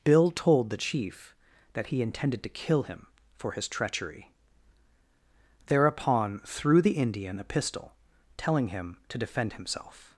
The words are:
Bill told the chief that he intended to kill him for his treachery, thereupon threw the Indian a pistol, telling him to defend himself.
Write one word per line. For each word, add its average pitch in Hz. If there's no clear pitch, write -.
Bill 160
told 139
the 107
chief -
that 113
he 131
intended 117
to 107
kill 151
him -
for -
his -
treachery, -
thereupon 135
threw 151
the 202
Indian 98
a 98
pistol, -
telling 147
him 90
to 127
defend 113
himself. -